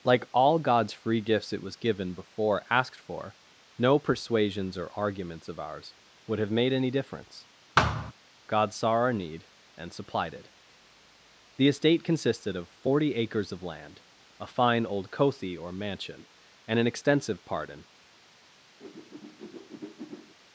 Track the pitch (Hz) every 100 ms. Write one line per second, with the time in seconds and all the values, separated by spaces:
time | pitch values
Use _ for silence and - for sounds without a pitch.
0 | 131 123 - 127 135 165 143 120 107 -
1 | 117 113 107 107 - 104 98 - 117 98
2 | 92 87 - - 107 98 - 123 127 -
3 | - 107 - - - _ _ - 123 143
4 | - 123 - 113 104 101 95 92 80 -
5 | 104 98 87 82 - 80 78 73 - -
6 | _ - - 104 104 110 127 131 131 135
7 | - - - - - - - - - -
8 | - - _ _ - 110 107 - 113 113
9 | 123 113 85 82 - - - - 85 -
10 | 92 107 87 - - _ _ - _ -
11 | - _ _ - - - 139 135 156 165
12 | - 165 127 - 104 90 85 - 131 143
13 | 151 117 113 113 98 90 87 76 73 90
14 | - _ - - 95 - 123 117 107 101
15 | 90 - 143 - 92 85 85 92 104 92
16 | - 73 - - - - - 113 117 -
17 | - 143 - 92 - 85 73 71 - -
18 | - - - _ - - - - - -
19 | - - - - - - - - - -
20 | - - - - -